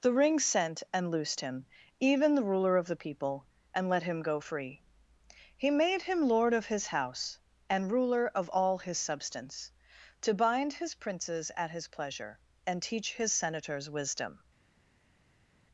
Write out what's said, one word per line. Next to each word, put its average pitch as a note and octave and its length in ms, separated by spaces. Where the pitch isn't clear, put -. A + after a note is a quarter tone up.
The B3 120
ring D4 260
sent E3 420
and F3+ 200
loosed D#3 300
him; C3 260
even C#4 340
the C#4 100
ruler F#3+ 320
of F3 120
the F3 80
people, C#3 500
and F#3 160
let F3+ 140
him E3 220
go D3+ 160
free. C#3 440
He C#4 140
made E4+ 320
him E4+ 260
lord A#3 240
of A3+ 140
his G#3 200
house, C3 500
and F#3+ 220
ruler A#3+ 380
of F3+ 200
all F#3+ 300
his F3 200
substance; - 760
to A3 120
bind A#3+ 420
his E4+ 200
princes E3+ 640
at E3 140
his E3 180
pleasure, B2+ 500
and F3+ 160
teach - 340
his A3 180
senators D3+ 580
wisdom." C3+ 540